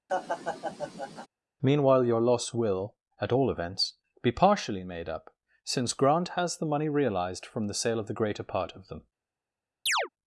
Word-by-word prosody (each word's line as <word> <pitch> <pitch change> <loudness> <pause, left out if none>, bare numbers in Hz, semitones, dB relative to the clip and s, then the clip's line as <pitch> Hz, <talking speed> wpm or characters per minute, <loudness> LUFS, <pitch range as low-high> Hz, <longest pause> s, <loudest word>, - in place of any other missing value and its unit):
Meanwhile 135 -2 +6
your 115 -1 +3
loss 120 0 +2
will, 105 -2 -1 0.2
at - - -3
all 125 +1 +4
events, 85 +3 -1 0.2
be 120 - +4
partially 175 - +3
made 85 -2 -9
up, - - -9 0.3
since 125 -4 0
Grant 155 +6 +3
has 175 -1 -2
the 170 - -4
money 155 0 0
realized 90 -11 -1
from 115 -5 -5
the 100 - -6
sale 115 -1 +1
of 105 - -6
the - - -7
greater 105 -3 -2
part - - -4
of - - -21
them." - - -14
120 Hz, 150 wpm, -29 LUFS, 100-145 Hz, 0.3 s, Meanwhile